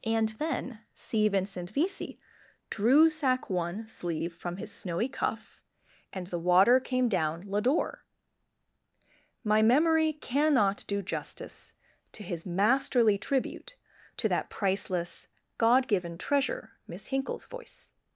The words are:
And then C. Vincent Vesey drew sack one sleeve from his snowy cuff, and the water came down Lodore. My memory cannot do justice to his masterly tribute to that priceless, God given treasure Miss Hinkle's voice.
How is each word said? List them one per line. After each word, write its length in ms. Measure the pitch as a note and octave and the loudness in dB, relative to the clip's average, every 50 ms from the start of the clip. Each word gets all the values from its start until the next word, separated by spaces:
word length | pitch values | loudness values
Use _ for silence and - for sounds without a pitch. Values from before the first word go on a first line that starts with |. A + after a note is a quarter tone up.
| - | -2
And 260 | A3 A3+ A3+ A3 A3 - - | 0 0 0 0 -2 -2 -4
then 400 | D4 E4 C#4 - E3 - A3 - _ _ _ | -2 -2 -2 -2 -4 -6 -10 -12 _ _ _
C. 340 | - - - - G#3+ G#3+ | -14 -8 -2 0 2 2
Vincent 420 | G#3+ G3 G3 F#3+ G3+ - F#3+ F3 F3+ | 2 2 0 0 0 -4 -4 -6 -2
Vesey 500 | - C4+ D#4+ G4 - - - - - _ _ _ _ _ - - _ _ _ _ | 0 0 0 2 0 -2 -4 -6 -8 _ _ _ _ _ -20 -20 _ _ _ _
drew 400 | - - G3+ A#3+ C4+ D4+ D#4+ D#4+ | -6 0 2 6 6 8 6 6
sack 400 | D#4+ - - C4 B3+ B3+ - - | 4 2 2 2 0 0 -2 -2
one 380 | F#3 F3+ E3 E3+ F3 G#3+ A3 | 0 0 0 -2 -4 -6 -8
sleeve 460 | A3 - - - F3 E3 D3+ D#3+ F3 - | -6 -8 -4 -2 -2 -2 0 -2 -4 -4
from 240 | - - - F3 | -4 -6 -4 -4
his 140 | G3 G3 G3+ | -4 -4 -4
snowy 360 | - - - F#3 E3+ E3+ A3+ | -4 -4 -4 -2 -2 0 -2
cuff, 540 | C4 - - - - A3+ A3 - - - _ _ _ _ _ _ _ _ _ _ _ | -2 0 0 0 0 0 -4 -12 -20 -20 _ _ _ _ _ _ _ _ _ _ _
and 160 | - F#3+ F3+ | -8 -8 -6
the 120 | - F3+ E3+ | -4 -4 -2
water 400 | E3 F3+ F3 F3+ G3+ A3+ B3 C4 | 2 4 6 6 6 6 4 4
came 300 | B3+ - B3+ B3+ B3+ A#3 | 2 0 0 2 2 2
down 340 | G#3 E3+ D#3+ D#3 D#3+ E3+ F#3+ | 2 2 0 -2 -4 -6 -8
Lodore. 600 | G3+ F#3+ G#3 G3+ B3 D4 - - - - - _ _ _ _ _ _ _ _ _ _ _ _ _ _ _ _ _ _ _ _ _ _ _ _ _ _ _ _ _ | -2 -2 0 2 2 2 2 0 -2 -6 -14 _ _ _ _ _ _ _ _ _ _ _ _ _ _ _ _ _ _ _ _ _ _ _ _ _ _ _ _ _
My 180 | G#3+ G#3+ G#3+ | 0 2 4
memory 520 | A3 A3 A#3+ D4 E4+ E4 D#4+ D#4+ D#4+ D#4 D4+ | 4 4 4 4 4 2 2 2 2 0 -2
cannot 720 | - - - A#3+ C#4+ D4+ D#4 D4 B3+ G#3 G3 G#3 - - | -6 -10 -4 0 0 2 2 4 4 2 2 0 -4 -6
do 140 | - G3 G3+ | -4 -4 -4
justice 720 | F#3 - E3 D3+ D3 - - - - - - - - - _ _ _ _ _ _ _ _ - | -2 -2 -4 -4 -4 -6 -6 -6 -6 -6 -4 -6 -6 -6 _ _ _ _ _ _ _ _ -12
to 100 | - G3 | -12 -6
his 220 | E3+ F#3 E3 - | -4 -4 -4 -4
masterly 720 | F3 E3+ F#3 G3+ A3 B3+ C#4 - - - B3 A3+ A3 G#3 | -4 0 0 2 2 2 0 -2 -2 0 2 4 4 2
tribute 580 | G3+ - - C#4 C4 - - - - - - - _ _ _ _ - - - _ | 0 0 0 0 0 0 -2 -8 -10 -12 -16 -20 _ _ _ _ -20 -20 -14 _
to 120 | - - - | -4 -2 0
that 200 | F3+ E3+ - _ | 0 0 -2 _
priceless, 760 | - - G#3 F#3+ F#3+ F#3+ - - F#3 F3 F3 - - - - _ _ _ _ _ _ | -6 -2 0 0 0 0 -2 -2 -2 -2 -2 -4 -8 -12 -14 _ _ _ _ _ _
God 300 | - A3+ A3+ A#3+ C4 B3+ | 0 2 4 4 4 4
given 300 | - G#3+ F3+ - E3+ E3+ | 2 0 0 0 -4 -8
treasure 540 | E3+ - - C#4+ C#4+ C4 - - - - - _ _ _ | -8 -2 0 2 2 2 0 -4 -6 -8 -14 _ _ _
Miss 200 | - - G3 - | -10 -10 -10 -6
Hinkle's 380 | - C4+ C4+ C4+ - - - - | -2 -2 -2 0 -2 -4 -4 -6
voice. 480 | - - - - - - - - - _ _ _ _ _ | -8 -8 -6 -4 -4 -4 -4 -4 -8 _ _ _ _ _